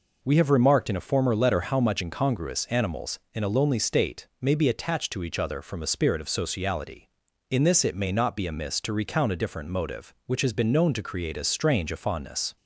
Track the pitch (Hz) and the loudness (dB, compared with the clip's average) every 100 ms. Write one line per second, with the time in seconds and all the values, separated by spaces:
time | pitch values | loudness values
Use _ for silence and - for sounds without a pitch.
0 | _ _ 127 151 143 135 131 139 - 95 | _ _ 2 4 6 6 6 4 2 -4
1 | - 139 131 110 123 104 - 135 120 98 | 0 2 2 4 4 2 2 2 2 0
2 | 87 - 139 104 76 65 - 120 101 69 | -4 -2 0 0 -4 -6 -2 0 0 -4
3 | 60 - _ 113 101 113 147 120 - 139 | -8 -10 _ -4 0 2 2 2 0 2
4 | 85 - - _ 127 147 143 113 - 165 | 0 -2 -20 _ 0 2 2 0 -4 -4
5 | - - 85 - 80 71 - 90 78 - | -4 -6 -4 -2 -4 -4 -8 -8 -6 0
6 | 147 82 78 - 85 - 92 85 - - | 0 0 -2 -4 -4 -2 -4 -4 -6 -14
7 | _ _ _ _ _ 123 156 180 120 90 | _ _ _ _ _ 2 4 4 0 -2
8 | 98 101 120 101 87 78 73 - - 107 | -2 0 0 -2 -4 -4 -4 -6 -4 -4
9 | 104 160 127 87 110 - 78 92 78 58 | -2 0 0 0 -4 -6 -6 -4 -4 -8
10 | - _ - 127 135 113 113 147 175 113 | -14 _ -6 -2 0 0 2 2 2 0
11 | 95 90 80 73 73 - 156 120 78 78 | -4 -4 -4 -4 -4 0 0 0 -2 -4
12 | - 82 67 65 - - | -4 -4 -6 -8 -8 -10